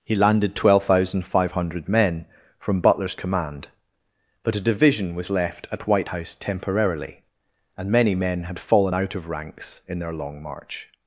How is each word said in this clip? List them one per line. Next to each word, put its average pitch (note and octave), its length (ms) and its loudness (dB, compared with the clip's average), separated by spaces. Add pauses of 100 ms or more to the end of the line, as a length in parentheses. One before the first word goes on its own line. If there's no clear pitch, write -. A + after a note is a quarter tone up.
He A2 120 0
landed G#2 400 4
twelve G2 280 6
thousand F#2 420 2
five F#2 260 0
hundred F2 360 -6
men F#2+ 380 2 (320)
from F#2+ 240 -2
Butler's G2 340 2
command, D#2+ 520 -4 (760)
but A2+ 120 0
a G#2 60 -2
division G#2+ 540 2
was F2 140 -6
left F2+ 420 -2
at - 160 -8
White G2+ 220 2
House F2 280 -8
temporarily F#2+ 880 -4 (540)
and F#2+ 120 -6
many A2+ 240 4
men F#2 300 -2
had F2 160 -10
fallen G2 340 2
out F#2 220 -2
of E2 140 -8
ranks D#2 580 -10
in F2 140 -6
their E2+ 140 -6
long D2 280 -8
march. - 480 -12 (160)